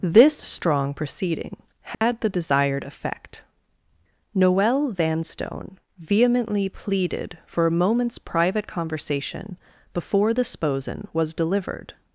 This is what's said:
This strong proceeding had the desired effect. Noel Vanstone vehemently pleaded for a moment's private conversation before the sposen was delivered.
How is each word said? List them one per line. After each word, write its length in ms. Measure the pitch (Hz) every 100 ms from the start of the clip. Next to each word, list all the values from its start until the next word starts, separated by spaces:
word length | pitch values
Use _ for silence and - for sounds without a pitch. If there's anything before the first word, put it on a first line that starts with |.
This 320 | 175 190 294
strong 600 | - - - 175 143 139
proceeding 640 | 143 147 - 180 165 - - _ _
had 380 | - - 226 233
the 80 | 214
desired 560 | 185 165 139 139 139
effect. 580 | 139 - - - - - _ _ _ _ _ _ _ _ _
Noel 600 | 190 185 185 208 269 294
Vanstone 840 | 185 160 160 165 - - - - 190 _ -
vehemently 720 | 160 202 240 247 233 208 190
pleaded 720 | - - 196 180 - - - -
for 200 | - 165
a 60 |
moment's 460 | 170 180 240 240 -
private 500 | - 170 175 208 -
conversation 880 | - 160 175 - 143 - 156 - - - _ _
before 400 | 180 - 196 214
the 100 | 226
sposen 640 | 247 - 151 139 139 78 -
was 200 | 160 156
delivered. 600 | 160 165 196 185 80 - - _